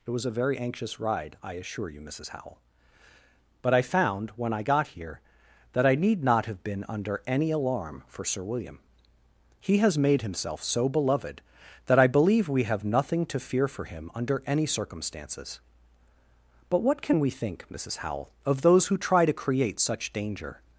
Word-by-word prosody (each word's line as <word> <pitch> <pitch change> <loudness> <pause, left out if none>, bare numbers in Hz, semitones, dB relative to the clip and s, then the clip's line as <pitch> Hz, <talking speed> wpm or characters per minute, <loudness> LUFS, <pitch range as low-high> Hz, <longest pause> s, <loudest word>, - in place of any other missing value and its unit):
It - - -5
was 125 +1 -3
a 125 - -1
very 125 +4 0
anxious 120 -2 -7
ride, 110 -10 -3
I 90 - -9
assure 90 -1 -8
you, 75 -1 -16
Missus 75 0 -11
Howell. - - -15 1.0
But 125 0 +2
I 125 - +7
found, 120 - 0
when 120 -2 -3
I 105 - -4
got 145 +5 +2
here, 80 - -13 0.5
that 125 +2 +3
I 135 -1 +7
need 195 0 +2
not 115 -4 +4
have 105 -6 -9
been 100 -1 -6
under 105 -2 -5
any 150 +5 +1
alarm 120 - -3
for - - -11
Sir 95 - -2
William. 105 - -7 0.8
He 200 +1 +3
has 205 -7 +4
made 140 -2 +4
himself 95 -6 -5
so 120 +2 +1
beloved, 135 - 0 0.4
that 130 +1 +6
I 130 - +9
believe 180 - +4
we 130 -2 +1
have 110 -2 -2
nothing 140 +10 +1
to 135 -3 -4
fear 130 +2 0
for 135 - -9
him 80 0 -12
under 130 +4 -2
any 150 +2 +1
circumstances. 100 - -5 1.1
But 180 - +3
what 285 +4 +1
can 290 - +3
we 140 -3 +2
think, 110 -8 -7
Missus - - -7
Howell, - - -7 0.2
of 135 -1 +1
those 180 +1 +7
who 195 - +1
try 180 -2 +4
to 150 - +2
create 130 -7 -1
such - - 0
danger?" 105 -2 -7
125 Hz, 185 wpm, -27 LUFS, 105-145 Hz, 1.1 s, I